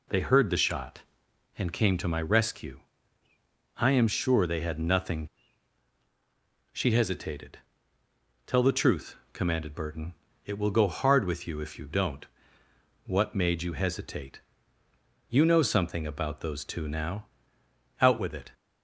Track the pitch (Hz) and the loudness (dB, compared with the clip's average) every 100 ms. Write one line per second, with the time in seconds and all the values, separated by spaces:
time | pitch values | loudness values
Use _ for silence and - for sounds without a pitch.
0 | _ 92 78 135 107 87 - 78 64 - | _ -2 4 4 4 0 0 -2 -6 -16
1 | _ _ _ _ _ - 92 - 107 90 | _ _ _ _ _ -6 -6 2 2 2
2 | 87 82 80 113 110 - 71 69 _ _ | 0 -2 2 2 2 -6 -12 -14 _ _
3 | _ _ _ _ _ _ _ - 120 135 | _ _ _ _ _ _ _ 0 2 4
4 | 113 - - 123 85 82 85 78 82 92 | 2 0 2 2 2 0 -2 -2 0 0
5 | - 80 78 _ _ _ _ _ _ _ | 0 -6 -6 _ _ _ _ _ _ _
6 | _ _ _ _ _ _ _ - 127 113 | _ _ _ _ _ _ _ -2 2 2
7 | 95 90 - 73 71 - _ _ _ _ | 2 -2 -6 -8 -12 -20 _ _ _ _
8 | _ _ _ _ - 127 123 127 135 85 | _ _ _ _ -2 2 2 4 2 2
9 | - - _ - 90 82 78 73 78 80 | -4 -20 _ -4 -2 0 -4 -8 -8 -6
10 | 80 - _ _ - 104 107 113 98 - | -10 -10 _ _ -10 -2 2 4 2 2
11 | 135 139 92 80 - 76 76 - 73 95 | 4 4 2 -4 -4 -6 -8 -10 -6 -2
12 | 90 71 - _ _ _ _ _ _ _ | -2 -4 -16 _ _ _ _ _ _ _
13 | - 92 107 95 87 85 87 76 92 87 | -2 0 0 0 0 0 -4 -2 -4 -4
14 | 76 76 69 - _ _ _ _ _ _ | -8 -10 -10 -16 _ _ _ _ _ _
15 | _ _ _ 120 165 165 143 104 87 87 | _ _ _ 2 4 4 4 2 2 -2
16 | 78 71 78 73 80 73 - - 76 78 | -4 -4 -4 -4 -6 -6 -8 -6 -4 -4
17 | 78 101 - _ _ _ _ _ _ _ | -4 -6 -10 _ _ _ _ _ _ _
18 | 131 110 92 73 - _ _ _ | 2 2 -4 -6 -12 _ _ _